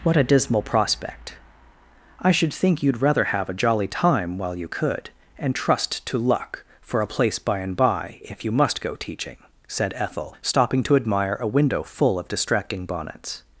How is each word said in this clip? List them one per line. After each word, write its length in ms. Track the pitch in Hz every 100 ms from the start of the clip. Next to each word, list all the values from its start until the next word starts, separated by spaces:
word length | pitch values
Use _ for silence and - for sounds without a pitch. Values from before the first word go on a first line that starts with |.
"What 140 | 170 160
a 60 |
dismal 400 | 123 139 - 113
prospect! 720 | - 113 104 - - - - - - - - _ - - - -
I 120 | 185
should 220 | 175 160
think 280 | - 185 170
you'd 220 | 143 117
rather 220 | 139 143
have 240 | 101 98 95
a 40 |
jolly 340 | 95 117 110 98
time 520 | - 175 127 87 92
while 160 | 92
you 120 | 90 85
could, 440 | - 151 - - _ _ -
and 160 | 139
trust 520 | - - 131 - - -
to 100 | 123
luck 460 | 123 117 - - - _
for 200 | - 117
a 60 | 104
place 300 | - 117 -
by 220 | - 98
and 160 | 95
by, 440 | 92 127 90 87 -
if 200 | - -
you 80 | 110
must 300 | 120 143 -
go 140 | 87
teaching," 420 | 73 - 82 - 64 _ _ _
said 260 | - 98
Ethel, 400 | 123 104 - 73 -
stopping 400 | - 143 120 135
to 120 | -
admire 420 | 143 113 98 98 101
a 60 |
window 380 | 113 127 147 85
full 340 | - - 135 92
of 100 | -
distracting 600 | 101 - 110 - 98 90
bonnets. 560 | 87 78 - - - _ _